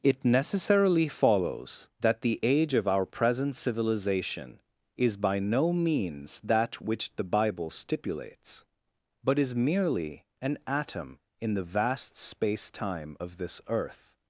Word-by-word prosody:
It 135 -1 +3
necessarily 175 +6 +5
follows 105 -9 +1
that 115 0 +2
the 115 -2 0
age 140 +3 +3
of 105 - +2
our 95 0 +3
present 125 +7 0
civilization 105 - -1 0.4
is 120 -4 +2
by 100 -1 0
no 125 - +2
means 100 - -1
that 110 +1 +1
which 110 +1 -3
the - - -3
Bible 95 -4 0
stipulates, - - -5 0.6
but 140 +2 +3
is 130 -3 +1
merely 125 - 0
an 135 +3 -3
atom 95 - -4 0.2
in 110 -2 -2
the 95 -2 -1
vast 105 +9 -1
space 105 0 +1
time 80 -8 -6
of 90 0 -10
this 90 -2 -3
earth. - - -5
115 Hz, 135 wpm, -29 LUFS, 95-135 Hz, 0.6 s, necessarily